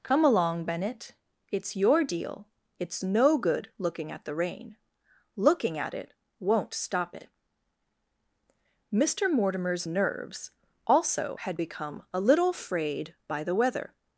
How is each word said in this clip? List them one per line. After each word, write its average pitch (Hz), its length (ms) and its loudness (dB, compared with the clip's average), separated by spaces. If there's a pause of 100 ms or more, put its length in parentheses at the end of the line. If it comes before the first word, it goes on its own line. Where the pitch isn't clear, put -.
"Come 311 220 2
along, 170 400 2
Bennett. 175 480 -6 (380)
It's - 240 -6
your 233 280 4
deal. 175 440 -6 (320)
It's - 240 -6
no 233 340 4
good 170 400 0
looking 170 340 -4
at - 140 -12
the 151 80 -4
rain. 165 440 -4 (580)
Looking 214 420 2
at - 160 -6
it - 220 -10 (240)
won't 202 340 0
stop - 400 -4
it." - 160 -16 (1600)
Mister 311 380 2
Mortimer's 185 580 0
nerves - 680 -4 (360)
also - 520 2
had 175 160 -6
become 160 580 -8
a 185 80 -2
little 311 320 4
frayed 151 600 -4 (140)
by 151 160 -4
the 165 100 -2
weather. 233 400 0 (240)